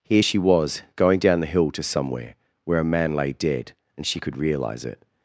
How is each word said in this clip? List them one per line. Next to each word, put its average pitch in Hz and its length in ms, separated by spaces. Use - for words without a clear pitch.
Here 107 200
she 104 180
was 90 440
going 92 240
down 90 220
the 80 60
hill 80 240
to 78 120
somewhere 62 520
where 82 140
a 80 60
man 82 320
lay 69 160
dead, 67 400
and 76 100
she - 140
could - 180
realize 65 480
it. - 220